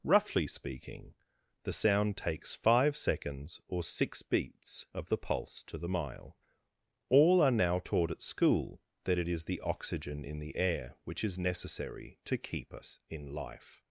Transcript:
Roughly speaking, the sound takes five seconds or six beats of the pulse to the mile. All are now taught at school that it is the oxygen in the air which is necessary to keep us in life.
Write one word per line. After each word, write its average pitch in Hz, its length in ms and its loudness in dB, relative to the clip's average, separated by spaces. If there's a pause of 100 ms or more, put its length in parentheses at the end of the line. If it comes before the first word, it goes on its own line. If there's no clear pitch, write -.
Roughly 143 440 4
speaking, 60 640 -10 (500)
the 92 100 -2
sound 104 440 4
takes - 380 -4
five 127 420 4
seconds 73 680 -4
or 90 160 -2
six - 400 -2
beats - 720 -4
of - 160 -6
the - 80 2
pulse - 480 -4
to - 120 -8
the 82 120 -4
mile. 67 480 -4 (720)
All 170 320 8
are 139 100 6
now 90 320 4
taught 87 280 2
at - 100 -6
school 82 580 2 (260)
that 90 120 2
it 85 100 0
is 85 180 -2
the 92 160 -2
oxygen 73 600 -4
in 76 160 -6
the 76 160 -8
air 78 480 -2
which - 200 -6
is 92 160 -2
necessary 67 880 -4
to 127 120 0
keep - 360 -8
us - 260 -10 (100)
in 73 240 -8
life. 67 580 -10